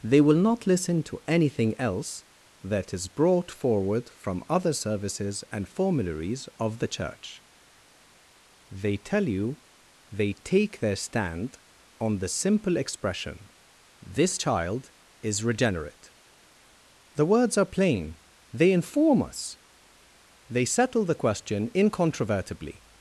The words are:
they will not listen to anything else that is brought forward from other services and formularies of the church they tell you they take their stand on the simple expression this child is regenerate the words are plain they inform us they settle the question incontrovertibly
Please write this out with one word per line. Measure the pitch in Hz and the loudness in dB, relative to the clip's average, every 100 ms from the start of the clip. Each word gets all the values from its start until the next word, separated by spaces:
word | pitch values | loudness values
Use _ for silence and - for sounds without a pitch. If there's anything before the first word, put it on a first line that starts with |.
they | 110 143 | 6 6
will | 147 156 | 8 6
not | 214 233 190 | 4 2 2
listen | 180 180 170 | 0 2 -2
to | 151 - - | -2 -8 0
anything | 170 151 - 113 - | 2 2 2 0 0
else | 123 95 160 - - _ _ _ | -2 -4 -6 -12 -16 _ _ _
that | 95 101 - | -4 -2 -2
is | 92 92 | -8 -8
brought | - 165 180 175 | 0 2 2 -2
forward | - 131 104 95 113 120 | -4 0 2 2 -2 -4
from | - - 92 - | -10 -6 -6 -2
other | 170 175 | -2 0
services | 143 107 104 101 - 101 98 - | -2 -4 -4 -4 -6 -6 -6 -8
and | 107 95 | -8 -8
formularies | - 190 151 90 78 85 127 - - | -4 -2 0 -2 -4 -6 -6 -10 -6
of | 113 113 | -6 -4
the | 117 | -6
church | - 80 - - - _ _ _ _ _ _ _ _ _ _ _ _ _ | -6 -8 -10 -18 -20 _ _ _ _ _ _ _ _ _ _ _ _ _
they | 98 104 101 | -4 -2 -2
tell | - 208 180 | -2 -2 0
you | 98 110 147 _ _ _ _ - | -2 -4 -6 _ _ _ _ -14
they | 101 104 | -4 -4
take | 101 - 190 214 - | -4 0 0 0 -2
their | 110 | -2
stand | 98 - 120 92 82 120 - - _ _ _ | -2 -4 -4 -4 -4 -8 -10 -20 _ _ _
on | 113 101 | -2 -2
the | 90 | -2
simple | - 190 208 202 156 | -2 0 0 0 -2
expression | 135 - 101 87 - - - - _ _ - _ | -4 -4 -6 -6 -10 -12 -18 -20 _ _ -20 _
this | 92 92 180 - | -8 0 0 0
child | 156 104 85 117 - _ _ _ | 0 0 0 -4 -8 _ _ _
is | 110 104 | -4 -2
regenerate | 113 117 120 85 76 - - _ - _ - _ - - _ _ - | -2 2 0 0 -6 -14 -20 _ -20 _ -20 _ -20 -20 _ _ -10
the | - | 0
words | 156 226 247 202 | 4 4 4 2
are | |
plain | 185 - 190 107 78 82 _ _ - | 0 2 2 2 -2 -12 _ _ -14
they | 117 175 | 4 4
inform | 185 - 285 320 226 | 4 2 2 4 4
us | 95 - - - _ _ _ - - _ _ _ - | 2 -6 -12 -14 _ _ _ -20 -20 _ _ _ -4
they | 120 | -2
settle | 123 - 254 233 | 0 2 2 2
the | 185 | 0
question | 147 123 101 - 101 113 | 2 0 0 -2 -2 0
incontrovertibly | 185 208 - 165 - 110 101 - 82 71 - - - | 2 2 2 0 0 -2 -2 -2 -10 -12 -14 -20 -20